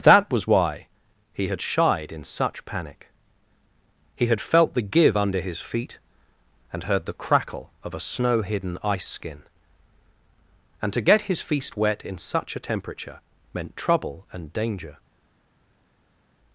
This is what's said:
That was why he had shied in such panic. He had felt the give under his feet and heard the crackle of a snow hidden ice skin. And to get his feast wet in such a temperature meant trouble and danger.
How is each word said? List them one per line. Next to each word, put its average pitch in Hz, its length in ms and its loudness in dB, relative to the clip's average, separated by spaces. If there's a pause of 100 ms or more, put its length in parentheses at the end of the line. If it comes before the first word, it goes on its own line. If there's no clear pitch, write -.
That 196 280 8
was 117 160 0
why 87 400 2 (460)
he 95 140 -2
had 92 140 -4
shied 101 500 0
in 78 120 -8
such - 420 -4
panic. 82 460 -8 (1040)
He 123 120 2
had 110 140 2
felt - 320 4
the 123 80 0
give 110 360 4
under 98 260 2
his 87 180 -6
feet - 400 -6 (720)
and 87 120 -6
heard 98 220 0
the - 80 -6
crackle - 580 -2 (120)
of - 100 -8
a 82 60 -6
snow 123 420 0
hidden 92 420 -4
ice 101 240 -2
skin. 73 360 -8 (1400)
And 104 120 -2
to 123 80 0
get 185 220 4
his - 180 -4
feast - 380 -4
wet 107 260 0
in 95 140 -8
such - 380 -4
a 131 40 -6
temperature 85 640 -6 (320)
meant 82 220 -6
trouble 87 560 -2
and 85 200 -10
danger. 98 460 -6 (1600)